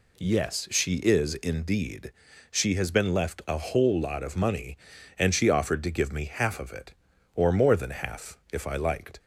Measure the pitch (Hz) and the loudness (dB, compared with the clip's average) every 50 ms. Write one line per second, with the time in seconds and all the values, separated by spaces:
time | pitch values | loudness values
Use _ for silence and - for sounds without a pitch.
0 | _ _ _ - 90 90 110 101 71 - - - - - - - - 90 90 - | _ _ _ -4 0 2 2 2 0 -2 -6 -8 -8 -4 -2 -2 0 0 -2 2
1 | - 110 107 80 73 73 - - - 87 82 80 80 82 101 107 80 62 - - | 4 4 4 4 4 0 -4 -4 -4 -4 -4 -4 -2 -2 -2 -2 -2 -6 -8 -12
2 | - - _ _ _ - - - - _ - - - 104 92 98 95 85 85 107 | -16 -18 _ _ _ -20 -20 -20 -20 _ -4 -2 0 0 0 0 -2 2 2 2
3 | 104 98 87 95 85 80 - - - - 78 78 - - - 127 127 127 101 85 | 2 4 2 0 0 -2 -6 -10 -6 -6 -4 -4 -4 0 2 2 4 4 2 0
4 | 76 69 71 69 67 69 78 90 98 113 101 71 62 65 - _ - - - - | -2 -2 -6 -6 -8 -6 -2 0 0 0 0 -4 -8 -12 -14 _ -18 -20 -20 -20
5 | - - - - 92 92 92 - - 107 80 73 71 - 82 76 76 87 80 82 | -20 -20 -4 0 2 2 2 4 4 4 4 4 2 0 -2 -2 -2 -4 -2 -2
6 | 80 71 65 76 76 - - - 120 110 98 - 67 60 - - - - _ _ | -2 -2 -2 -8 -8 -8 -4 -2 -2 -2 -2 -6 -12 -12 -12 -16 -16 -18 _ _
7 | _ _ _ _ _ _ _ - 85 87 90 98 127 143 117 85 64 64 67 - | _ _ _ _ _ _ _ 2 4 4 6 6 6 6 6 4 2 -6 -8 -8
8 | - 58 55 - - - - _ _ - - 73 - 71 71 69 76 82 73 64 | -8 -8 -8 -12 -14 -18 -18 _ _ -8 -8 -6 -6 -4 -4 -2 -2 -2 -2 -4
9 | - - - - _ | -8 -18 -20 -20 _